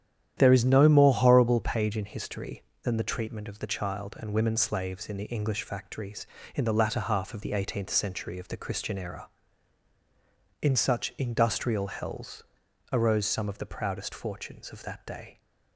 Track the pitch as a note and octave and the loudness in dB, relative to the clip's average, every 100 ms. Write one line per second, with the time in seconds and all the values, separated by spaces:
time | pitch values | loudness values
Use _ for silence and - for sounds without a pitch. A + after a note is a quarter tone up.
0 | _ _ _ - C3 B2+ B2 C3+ D3+ D3 | _ _ _ 4 8 8 6 8 8 8
1 | C#3+ A2+ B2 B2+ A#2 A#2+ - A#2 G#2+ G#2+ | 8 6 8 8 6 2 0 0 -2 -2
2 | G2 A#2 - - A#2 A#2+ _ _ - A2+ | -6 -8 -10 -10 -10 -12 _ _ -2 -2
3 | G#2+ - A2 A2 G#2 G2+ A2 - G2+ G2 | -2 -4 -4 -6 -10 -8 -8 -4 -4 -4
4 | G2+ - G#2+ G#2+ A2+ A2 - G2 F#2 F#2 | -8 -8 -2 2 2 2 -2 -2 -4 -6
5 | - G2 G#2+ A2+ G#2+ G2+ - G2 - - | -8 -8 -4 -2 -2 -2 -6 -10 -8 -10
6 | G2+ G#2 - - - - A2+ G#2+ A2 A#2 | -10 -10 -16 -18 -8 -2 0 2 2 0
7 | G2+ G#2 F2+ G#2 - G#2 F#2+ G2+ F#2+ - | -2 -2 -2 -8 -4 -4 -2 -6 -4 -4
8 | G2+ F#2+ - F#2 - F2+ - G#2+ - G2 | -4 -6 -8 -10 -8 -10 -6 -6 -4 -6
9 | F2+ - - _ _ _ _ _ _ _ | -6 -10 -16 _ _ _ _ _ _ _
10 | _ _ _ _ _ _ D3 C3 - A#2+ | _ _ _ _ _ _ 0 0 0 -2
11 | - - B2 A#2 A#2 - B2 G#2+ G2 - | -4 -6 -4 2 2 2 -2 -2 -2 -6
12 | E2+ E2 - - _ _ _ _ _ B2 | -8 -8 -12 -16 _ _ _ _ _ 0
13 | A2+ G#2+ G2+ - G#2 G2+ G2+ - G#2 F#2+ | 2 2 0 -4 -4 -6 -10 -6 -4 -4
14 | - - A2 G2 - - - G#2+ - G2+ | -8 -8 -8 -8 -12 -12 -14 -12 -12 -12
15 | - F2+ - _ _ _ _ | -12 -12 -14 _ _ _ _